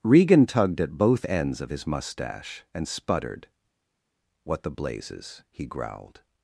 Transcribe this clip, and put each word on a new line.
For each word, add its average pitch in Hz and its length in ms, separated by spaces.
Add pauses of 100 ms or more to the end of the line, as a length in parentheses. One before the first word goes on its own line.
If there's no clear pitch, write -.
Regan 156 440
tugged 95 340
at 78 160
both 110 300
ends 71 360
of 65 120
his 71 160
mustache 62 760 (100)
and 82 120
sputtered. - 640 (960)
"What 80 200
the 76 80
blazes!" 57 800
he 69 160
growled. 52 540 (220)